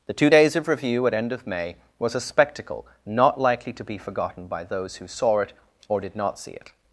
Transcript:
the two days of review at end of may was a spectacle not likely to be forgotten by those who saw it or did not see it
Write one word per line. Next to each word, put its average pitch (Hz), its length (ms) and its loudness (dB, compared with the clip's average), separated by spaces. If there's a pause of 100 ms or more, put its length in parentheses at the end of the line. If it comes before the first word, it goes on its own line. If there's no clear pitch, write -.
the - 60 -8
two 151 160 4
days 151 280 8
of 160 120 -2
review 127 400 0
at 110 60 2
end 117 200 -2
of 123 120 -10
may 87 300 -6 (240)
was 117 160 -2
a 123 60 -2
spectacle - 680 -2 (180)
not 123 340 2
likely 123 340 0
to - 100 -14
be 104 140 -8
forgotten 90 500 -8
by 87 160 -8
those 95 320 -8
who 92 120 -16
saw 107 340 0
it 98 120 -6 (340)
or 104 140 -2
did 95 140 -12
not 101 240 -4
see - 120 -16
it - 200 -18 (220)